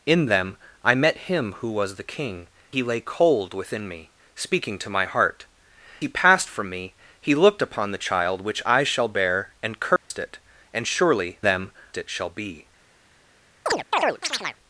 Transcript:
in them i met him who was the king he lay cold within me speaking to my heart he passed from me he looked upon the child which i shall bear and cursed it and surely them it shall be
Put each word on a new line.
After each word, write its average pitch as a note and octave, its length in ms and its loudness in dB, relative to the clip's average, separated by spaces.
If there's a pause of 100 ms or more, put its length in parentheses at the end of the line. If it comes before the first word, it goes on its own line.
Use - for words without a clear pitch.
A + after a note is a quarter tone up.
in E3 200 4
them F#2+ 320 0 (260)
i B2 120 4
met C#3+ 340 0
him C#3 300 -2
who A#2 120 -4
was G2+ 240 -2
the - 80 -14
king F#2+ 440 -10 (220)
he C3 140 -2
lay A#2 160 -2
cold A#2 540 2
within G2+ 340 -6
me E2 240 -14 (240)
speaking A#2 440 -2
to G#2+ 100 -10
my G2 160 2
heart G#2 420 0 (520)
he D3+ 100 -4
passed - 400 4
from G2+ 200 -8
me F#2 260 -10 (260)
he D3 120 2
looked F#3+ 300 6
upon G#2 300 -2
the F#2+ 120 -8
child F#2 360 0
which G#2 240 -4
i B2 180 4
shall B2 240 0
bear F#2+ 560 0
and A2 160 -6
cursed - 400 0
it - 200 -12 (340)
and A#2 120 -4
surely G#2+ 560 0
them F#2+ 320 0 (240)
it - 140 -8
shall F2 200 -6
be F#2+ 360 -12 (2000)